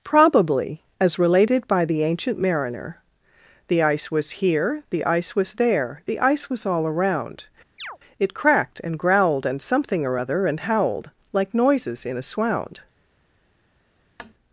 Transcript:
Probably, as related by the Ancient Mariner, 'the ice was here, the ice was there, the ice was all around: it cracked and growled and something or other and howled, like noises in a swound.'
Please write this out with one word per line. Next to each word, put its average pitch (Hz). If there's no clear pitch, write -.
Probably, 165
as 180
related 196
by 180
the 156
Ancient 170
Mariner, 143
'the 170
ice 151
was 156
here, 190
the 170
ice 170
was 190
there, 147
the 226
ice 277
was 247
all 170
around: 160
it 196
cracked -
and 165
growled 175
and 135
something 220
or 127
other 135
and 156
howled, 180
like 196
noises 240
in 127
a 131
swound.' 208